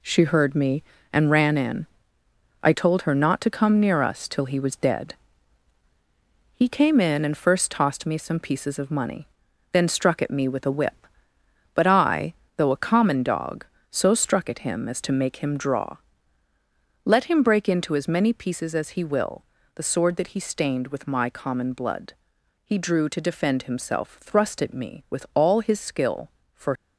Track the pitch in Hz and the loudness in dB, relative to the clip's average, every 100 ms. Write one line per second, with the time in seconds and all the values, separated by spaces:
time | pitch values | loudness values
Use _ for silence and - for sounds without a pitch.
0 | - - 156 160 143 147 135 143 - _ | 2 2 4 4 2 2 0 -2 -6 _
1 | _ 147 151 151 151 151 120 - 160 _ | _ 0 4 4 4 0 -2 -6 -10 _
2 | _ _ _ _ _ _ 156 156 180 180 | _ _ _ _ _ _ 2 4 2 2
3 | - 139 151 - 226 - 214 214 208 160 | 0 2 2 2 -2 0 2 4 4 2
4 | 131 - - - 135 135 135 - 135 110 | 0 -4 -8 -6 -4 -2 -4 0 0 0
5 | - - _ _ _ _ _ _ _ _ | -6 -16 _ _ _ _ _ _ _ _
6 | _ _ _ _ _ _ 247 - 302 285 | _ _ _ _ _ _ 0 4 4 6
7 | 175 147 151 156 - 185 - - 143 - | 4 2 -2 0 2 2 0 0 0 0
8 | 160 156 - 165 - 139 143 139 139 147 | -6 -6 -4 -6 -4 -4 -4 -6 -4 -4
9 | 117 - - _ _ _ _ 180 170 - | -4 -8 -16 _ _ _ _ 2 2 2
10 | 185 165 - 143 131 135 139 139 147 _ | 2 2 -4 -2 -2 -2 -2 -2 -4 _
11 | _ _ _ _ _ _ _ - 175 190 | _ _ _ _ _ _ _ 2 4 6
12 | 156 82 165 - _ - 143 131 - 226 | 4 0 -6 -10 _ 0 2 2 2 4
13 | 214 135 127 95 64 - - _ _ - | 4 2 0 -2 -4 -12 -16 _ _ 0
14 | 185 226 - 196 - 120 123 98 117 123 | 2 2 2 0 -2 -8 -6 -6 -6 -6
15 | - 135 131 - 147 143 139 120 - - | -2 -2 -2 -4 -6 -4 -2 -2 -4 -14
16 | _ _ _ _ _ _ _ _ _ _ | _ _ _ _ _ _ _ _ _ _
17 | - 220 - 330 240 214 - 180 - 147 | 2 2 4 2 4 2 2 -2 -2 -4
18 | 143 170 220 233 185 175 165 160 151 - | 0 0 0 0 -6 -6 -4 -6 -6 -6
19 | 165 139 92 - _ _ _ - - - | -4 -2 -4 -8 _ _ _ -8 -2 2
20 | 175 175 175 196 - - 147 127 127 139 | 2 0 -6 -6 -8 -2 -2 -2 -4 -8
21 | - 131 120 - 135 123 127 127 120 67 | -4 -2 -2 -4 -6 -4 -4 -4 -6 -6
22 | - _ _ _ _ _ _ 202 170 170 | -10 _ _ _ _ _ _ -4 0 0
23 | 151 - 165 - 151 131 - 123 - - | 0 -2 -4 -2 -2 -2 -4 -8 -4 -6
24 | - - - 208 214 - - 127 117 - | -6 -14 0 2 2 -2 -6 -6 -10 -12
25 | _ 135 - 139 160 214 220 214 - - | _ -10 -2 2 4 2 0 -4 -4 -4
26 | 127 73 - _ _ _ - 131 _ | -2 -4 -12 _ _ _ -6 -6 _